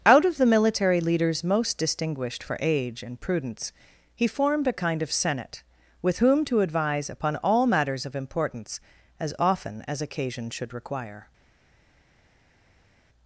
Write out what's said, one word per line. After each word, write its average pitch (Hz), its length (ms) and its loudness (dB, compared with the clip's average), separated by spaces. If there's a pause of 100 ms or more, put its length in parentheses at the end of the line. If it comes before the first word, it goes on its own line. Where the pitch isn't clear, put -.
Out 277 220 8
of 359 120 0
the 254 100 4
military 214 520 4
leaders 165 440 0
most 202 340 0
distinguished 147 640 -4
for - 180 -6
age 131 440 -2
and 120 180 -12
prudence, 135 500 -4 (440)
he 233 100 0
formed 285 420 0
a 247 60 0
kind 165 300 -2
of 147 80 -4
senate, - 500 -4 (400)
with 180 160 0
whom 269 280 4
to 233 160 2
advise 151 460 -2
upon - 280 -4
all 233 320 2
matters 143 360 0
of 135 120 -10
importance, 131 640 -6 (400)
as 156 180 -4
often 165 500 -2
as 143 140 -6
occasion 127 480 -6
should 117 240 -8
require. 117 540 -10 (2000)